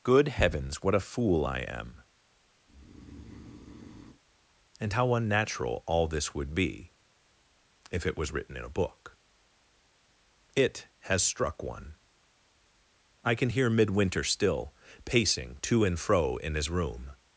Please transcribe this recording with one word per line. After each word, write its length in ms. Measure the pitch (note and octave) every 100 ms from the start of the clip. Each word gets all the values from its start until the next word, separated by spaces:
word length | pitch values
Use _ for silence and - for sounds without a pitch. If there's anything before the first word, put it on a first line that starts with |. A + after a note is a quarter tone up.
Good 260 | - C3 D3
heavens, 520 | A2+ F#2+ D2+ C2+ C#2+
what 140 | F#2+
a 40 | G2+
fool 460 | - - A2+ E2
I 140 | C2+ B1+
am! 420 | B1 A#1 A#1+ - - _ _ _ _ _ _ - - - - - - - - - - G1+ - - G1+ - _ _ _ _ _ -
And 140 | A2
how 220 | G#2 B2
unnatural 680 | A#2+ A2+ G#2 G#2+ - B1 A#1 -
all 200 | E2 D#2+
this 260 | D#2 -
would 220 | D2 C#2
be, 380 | E2 E2+ G1+ - _ _ _ _ _ _ _ _ _ -
if 160 | F2+ F2
it 100 | -
was 160 | D2
written 220 | D2+ -
in 80 | C2
a 140 | A#1+ -
book! 400 | - - - _ _ _ _ _ _ _ _ _ _ _ _ _ _
"It 320 | - C3 - - _ -
has 120 | F#2+
struck 440 | - - C#2+ -
one. 320 | B1 A#1 B1+ - _ _ _ _ _ _ _ _ _ _ _ _
I 100 | A#2+
can 140 | A#2 B2
hear 240 | A2+ B2
Midwinter 520 | A2+ G#2 G2 F#2+ E2+
still, 520 | - - G2 C#2+ A#1 _ - -
pacing 520 | - B2 G#2 - A#1+ B1
to 200 | - A#2
and 160 | G2+ E2+
fro 380 | - G2 C#2 A#1+
in 160 | D#2
his 160 | D2+ D#2+
room. 440 | F2 D#2 A#1+ C2+ - _